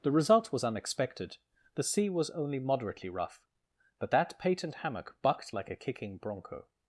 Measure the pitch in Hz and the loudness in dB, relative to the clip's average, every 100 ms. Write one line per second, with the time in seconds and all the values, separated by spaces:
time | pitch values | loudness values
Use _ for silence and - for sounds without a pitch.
0 | 143 151 147 226 226 127 120 107 - - | 4 4 8 6 6 -2 0 -2 -4 -2
1 | 127 - 92 - _ _ _ - 135 - | -2 -4 -10 -10 _ _ _ -4 0 2
2 | 208 175 151 175 143 135 131 135 104 - | 2 2 0 -2 -2 -2 2 0 0 -6
3 | 92 90 85 - _ _ _ _ _ _ | -6 -4 -4 -6 _ _ _ _ _ _
4 | - 131 170 - 185 180 165 - 156 107 | 2 2 2 -2 0 0 -2 -6 -6 -6
5 | - - 131 156 - 104 98 117 - - | -10 0 2 2 -4 -6 -6 -6 -6 -6
6 | 104 95 104 98 - - - _ | -8 -8 -8 -8 -10 -14 -14 _